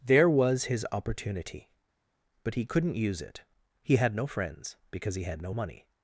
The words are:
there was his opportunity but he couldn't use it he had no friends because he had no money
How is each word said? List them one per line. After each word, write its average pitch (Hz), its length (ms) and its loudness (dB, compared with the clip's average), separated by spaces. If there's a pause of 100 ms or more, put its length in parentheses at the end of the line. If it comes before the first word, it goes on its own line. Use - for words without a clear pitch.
there 135 260 8
was 131 360 4
his 113 300 -4
opportunity 101 760 -6 (720)
but - 140 -4
he 117 100 -2
couldn't 165 300 0
use 101 260 -2
it - 220 -16 (380)
he 135 160 4
had 113 180 0
no 120 100 -2
friends 85 520 -8 (120)
because 95 260 -6
he 92 80 -4
had 82 180 -6
no 92 120 -6
money 110 360 -8 (160)